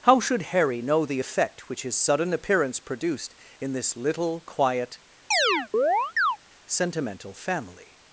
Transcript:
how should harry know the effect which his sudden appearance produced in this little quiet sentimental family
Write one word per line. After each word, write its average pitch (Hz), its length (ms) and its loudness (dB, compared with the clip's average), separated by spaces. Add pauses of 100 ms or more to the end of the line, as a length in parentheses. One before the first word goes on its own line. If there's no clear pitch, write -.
how 247 140 10
should 214 300 -2
harry 139 320 2
know 147 240 2
the 135 140 -2
effect - 520 -2
which 127 140 -8
his 123 160 -4
sudden 160 340 2
appearance 160 460 0
produced 143 560 -4 (240)
in 135 140 -6
this 127 240 -4
little 160 440 -2
quiet 127 580 -2 (1700)
sentimental 131 680 -4
family 104 640 -8 (140)